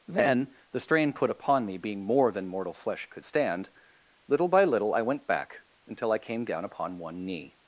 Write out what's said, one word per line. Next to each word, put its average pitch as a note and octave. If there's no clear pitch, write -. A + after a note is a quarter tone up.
Then, C3+
the C3
strain D#3
put B2+
upon C3
me F#2+
being G2+
more A#2+
than F#2+
mortal F2+
flesh -
could -
stand, G2
little D#3+
by F#3+
little G#2+
I A#2
went C3
back -
until A2+
I A2
came A#2
down F2+
upon F2
one E2+
knee. E2+